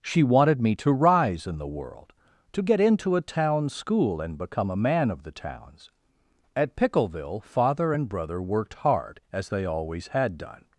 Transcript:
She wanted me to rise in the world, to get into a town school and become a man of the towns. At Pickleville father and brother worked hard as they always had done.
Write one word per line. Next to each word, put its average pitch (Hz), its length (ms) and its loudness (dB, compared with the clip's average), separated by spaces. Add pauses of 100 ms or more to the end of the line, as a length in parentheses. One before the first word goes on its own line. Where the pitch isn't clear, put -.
She - 220 2
wanted 135 380 4
me 110 140 4
to - 160 0
rise 139 560 2
in 85 100 -6
the 73 100 -8
world, 73 460 -12 (400)
to 208 80 -2
get 196 200 2
into 202 340 4
a 180 60 2
town 151 480 0
school 131 520 0
and 82 160 -6
become 95 320 -4
a 92 60 -4
man 127 360 2
of 76 120 -8
the 117 80 -12
towns. - 580 -14 (680)
At 143 200 -2
Pickleville 98 680 -2
father 147 500 0
and 147 180 -2
brother 87 320 -6
worked 104 340 -4
hard 117 440 0 (120)
as 95 180 -8
they 95 160 -4
always 82 420 -6
had 117 300 -4
done. 58 280 -16 (120)